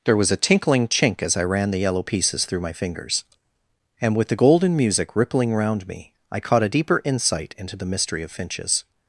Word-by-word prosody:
There 115 -3 +4
was 100 -2 +3
a 95 - +1
tinkling 150 -11 +3
chink 115 - +2
as - - +1
I 85 - -1
ran 100 +3 -1
the 95 - -2
yellow 95 -1 -1
pieces - - 0
through 90 -2 -5
my 85 -2 -7
fingers, 90 -2 -4 0.8
and 110 -2 0
with 115 0 -1
the - - 0
golden 165 +6 +5
music 110 -9 +1
rippling 120 +1 0
round 105 -3 -2
me 90 - -14 0.2
I - - -5
caught 120 -2 +2
a 105 - 0
deeper 150 +2 +1
insight 135 -4 -1
into 95 +2 -11
the 95 -2 -9
mystery 85 -3 -2
of - - -13
finches. - - -2
105 Hz, 210 wpm, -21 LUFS, 95-125 Hz, 0.8 s, golden